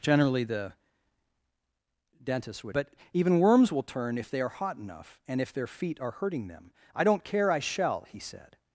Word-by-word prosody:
Generally 140 -4 +4
the 105 -4 -5 1.5
Dentist 120 -6 -5
would; - - -11
but 140 0 -2 0.2
even 180 0 +4
worms 230 +6 +8
will 135 -3 -2
turn 120 -2 -4
if 115 - -7
they 135 - -3
are 125 - 0
hot 195 +8 -6
enough, 90 -7 -15
and 130 0 -2
if 130 - -3
their 125 -4 -5
feet 165 -2 -6
are 125 -2 -5
hurting 165 - -4
them. 85 0 -18 0.2
'I - - +1
don't 210 -2 +4
care, 205 -1 +2
I - - +3
shall!' 140 - -1
he - - -16
said. - - -14
130 Hz, 190 wpm, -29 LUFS, 120-180 Hz, 1.5 s, worms